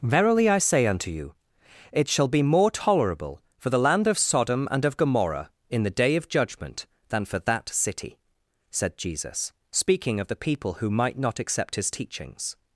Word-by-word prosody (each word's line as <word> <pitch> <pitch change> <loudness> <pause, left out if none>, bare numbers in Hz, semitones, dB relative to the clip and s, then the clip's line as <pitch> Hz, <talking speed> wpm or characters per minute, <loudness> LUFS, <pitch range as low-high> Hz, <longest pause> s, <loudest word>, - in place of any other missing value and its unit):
"Verily 220 - +4
I 200 - +5
say 135 - +4
unto 90 -3 -2
you, 75 -3 -10 0.6
it 150 -2 +1
shall 140 -1 +3
be 145 +3 +2
more 170 +9 +5
tolerable 85 - 0 0.2
for - - -4
the 130 -1 +2
land 180 - +4
of 215 -3 +3
Sodom 125 +3 +2
and 135 +1 -1
of 145 -2 0
Gomorrah, 120 - 0 0.2
in 120 -3 -1
the 100 - -2
day 125 - +3
of 165 -1 -2
judgment, - - -3 0.2
than 110 -2 -2
for 100 0 -5
that 115 +6 -2
city," - - -2 0.5
said - - -2
Jesus, 80 -4 -5 0.2
speaking 135 - +1
of 100 - -5
the - - -5
people 150 -3 -4
who 110 -3 -4
might 120 +4 0
not 120 -5 -3
accept - - -3
his - - -1
teachings. - - -8
125 Hz, 185 wpm, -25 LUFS, 105-155 Hz, 0.6 s, I